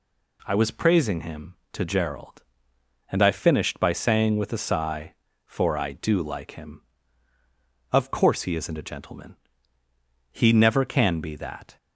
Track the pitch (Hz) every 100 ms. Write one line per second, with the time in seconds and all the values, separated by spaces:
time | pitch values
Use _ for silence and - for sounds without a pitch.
0 | _ _ _ _ - 101 110 - 165 175
1 | 117 85 82 78 80 - _ - 90 95
2 | 82 69 - - _ _ _ _ _ _
3 | _ 98 101 - 170 127 92 - 90 85
4 | - 110 110 107 101 113 - 85 80 78
5 | 78 _ _ _ _ - 87 76 71 69
6 | - 101 76 71 69 - 76 76 _ _
7 | _ _ _ _ _ _ _ _ _ 139
8 | - - 180 - - 82 - 78 - 71
9 | - 80 76 - _ _ _ _ _ _
10 | _ _ _ - 117 113 113 135 131 -
11 | 104 85 82 76 67 - - _ _